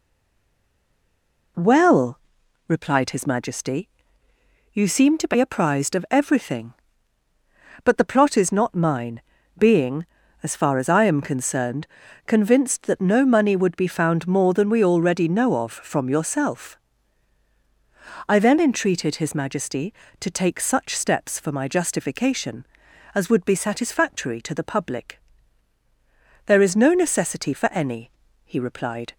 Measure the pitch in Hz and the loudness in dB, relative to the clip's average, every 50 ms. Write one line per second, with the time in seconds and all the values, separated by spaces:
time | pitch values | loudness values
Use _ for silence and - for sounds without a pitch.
0 | _ _ _ _ _ _ _ _ _ _ _ _ _ _ _ _ _ _ _ _ | _ _ _ _ _ _ _ _ _ _ _ _ _ _ _ _ _ _ _ _
1 | _ _ _ _ _ _ _ _ _ _ _ 175 170 214 247 302 359 359 285 156 | _ _ _ _ _ _ _ _ _ _ _ -2 2 4 6 6 6 6 6 4
2 | 127 120 131 _ _ _ _ _ _ _ _ _ _ - 165 - - - 143 135 | 4 0 -6 _ _ _ _ _ _ _ _ _ _ -4 -4 -2 0 0 0 0
3 | 131 - - 143 - 147 127 123 - - 120 - - - 127 151 208 _ _ _ | 0 -2 -6 -6 -4 -2 -4 -2 -4 -8 -10 -8 -6 -6 -6 -6 -6 _ _ _
4 | _ _ _ _ _ _ _ _ _ _ _ _ _ _ _ 208 208 180 - - | _ _ _ _ _ _ _ _ _ _ _ _ _ _ _ 0 0 0 4 4
5 | 262 285 311 320 - - - 240 262 _ - - 185 151 143 139 143 - - 185 | 4 4 4 2 0 0 0 0 0 _ 0 0 0 2 0 0 -2 -2 -4 -4
6 | 185 _ 247 277 285 - - 254 - - 135 117 113 120 - _ _ _ _ _ | -2 _ 0 0 2 2 -2 -2 0 -4 -8 -8 -8 -14 -20 _ _ _ _ _
7 | _ _ _ _ _ _ _ _ _ _ _ _ _ - - - _ 240 226 - | _ _ _ _ _ _ _ _ _ _ _ _ _ -20 -20 0 _ 0 2 2
8 | - - - 254 294 285 - 220 185 - 196 196 233 - - 180 170 160 143 123 | 0 2 4 4 4 4 4 0 0 2 2 0 0 0 0 0 0 0 0 -2
9 | 117 120 113 117 _ _ _ _ _ _ _ - 214 226 226 170 131 123 135 151 | -4 -8 -10 -12 _ _ _ _ _ _ _ 2 4 4 6 4 2 0 -4 -6
10 | 170 _ _ _ _ _ _ _ - 131 - - 165 147 135 131 131 - 170 202 | -8 _ _ _ _ _ _ _ -10 -10 -2 0 0 2 2 0 0 2 2 4
11 | 220 208 156 143 139 - 147 127 123 - - 131 123 123 - 143 160 _ _ - | 4 4 2 0 -2 -4 -6 -4 -4 -4 -4 -4 -4 -4 -4 -8 -10 _ _ -20
12 | - - - - _ - 233 220 208 196 240 277 262 - - - - - 185 - | -20 -20 -20 -18 _ 0 0 2 4 4 4 2 4 0 -4 -6 -2 -4 -2 0
13 | 190 180 208 254 277 262 233 214 208 208 196 180 185 185 170 - 185 175 - - | 0 2 2 2 4 4 4 4 4 2 2 2 0 0 0 -2 -4 -4 -2 -2
14 | 170 165 170 165 165 175 185 196 185 180 185 202 208 208 226 233 208 180 175 170 | 0 0 0 -2 -2 0 0 2 2 2 2 2 0 0 2 2 2 2 2 2
15 | 165 175 175 185 170 160 175 220 254 240 170 117 117 113 - - - - - 151 | 2 0 0 0 0 0 0 0 0 0 0 -2 -4 -6 -10 -16 -16 -4 -4 -4
16 | 127 127 135 156 160 - - - - 220 - - - - - _ _ _ _ _ | -2 0 -2 -2 -2 -2 -4 -2 -4 -4 -4 -8 -14 -20 -20 _ _ _ _ _
17 | _ _ _ _ _ _ _ _ _ _ _ _ _ _ _ _ _ _ _ _ | _ _ _ _ _ _ _ _ _ _ _ _ _ _ _ _ _ _ _ _
18 | - - - - - - 208 208 202 233 285 330 339 277 220 - - 202 180 - | -20 -20 -20 -14 -2 0 2 4 6 4 4 4 4 0 0 0 -2 -2 -2 0
19 | - 156 - - 160 143 - 151 139 131 - 147 - - - 135 143 208 _ _ | -2 -4 -4 -2 -6 -4 -4 -6 -6 -4 -6 -8 -8 -6 -6 -6 -6 -8 _ _
20 | - - _ _ - 190 - - 190 180 - - - - - - _ - - - | -20 -20 _ _ -10 -8 -6 -2 -2 -2 -2 -2 -4 -2 -2 -2 _ -4 -8 -4
21 | - - 170 - _ - - - - 160 143 139 135 135 - 180 175 - - 175 | -2 -2 -2 -2 _ -8 -12 -8 -6 -6 -6 -4 -6 -2 -2 -2 -2 -2 -6 -4
22 | - 147 131 - 240 269 254 - - 139 - - - _ _ _ _ _ - - | -6 -6 -6 -2 -2 -2 -2 -4 -8 -8 -10 -12 -18 _ _ _ _ _ -20 -20
23 | - - - 202 180 - 233 202 - - 196 180 - 214 202 - 247 - - - | -20 -4 -4 -4 2 2 2 2 2 0 -2 0 -2 -6 -6 -6 -8 -4 0 0
24 | 330 - _ - - 131 113 117 _ - 156 - 156 - - 214 175 - 123 120 | 0 0 _ -8 -8 -8 -8 -8 _ -8 -8 -8 -8 -4 -4 -4 -4 -4 -8 -8
25 | _ - - _ _ _ _ _ _ _ _ _ _ _ _ _ _ _ _ _ | _ -14 -20 _ _ _ _ _ _ _ _ _ _ _ _ _ _ _ _ _
26 | _ _ _ _ _ _ _ _ _ - 208 196 196 190 180 214 240 302 359 359 | _ _ _ _ _ _ _ _ _ 2 4 4 4 4 4 4 4 4 4 4
27 | 349 - - - 170 - - 165 - 151 135 - - - - 190 147 131 120 113 | 2 0 0 -2 -4 -4 -6 -6 -6 -6 -4 -2 -4 -2 -2 -2 -4 -4 -6 -8
28 | 117 _ _ _ _ _ _ _ _ _ - 143 123 120 _ - - 120 117 117 | -12 _ _ _ _ _ _ _ _ _ -6 -6 -6 -6 _ -6 -8 -6 -6 -8
29 | 120 - - | -12 -12 -14